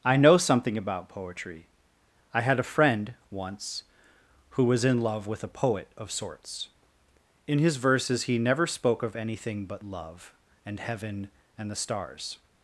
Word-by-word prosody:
I 130 +1 +5
know 150 +5 +11
something 125 -10 +3
about 95 -3 -6
poetry. 90 -3 -11 0.7
I 115 - +3
had 135 +2 +3
a 125 - -2
friend, 125 -7 +4 0.2
once, 95 0 -7 0.7
who 130 - +2
was 125 0 +4
in 125 -2 +4
love 110 -2 -2
with 110 -3 -6
a - - -5
poet - - -1
of - - -11
sorts. - - -7 0.8
In 145 -1 +1
his 160 0 +4
verses 130 -1 +2
he 120 -2 +1
never 130 +8 +3
spoke 125 -8 0
of 115 -1 -4
anything 110 -2 -6
but 100 +2 -11
love, 85 -4 -13 0.3
and 105 -1 -9
heaven, 105 -3 -7 0.3
and 105 -1 -8
the 105 - -8
stars. - - -5
115 Hz, 160 wpm, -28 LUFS, 100-130 Hz, 0.8 s, know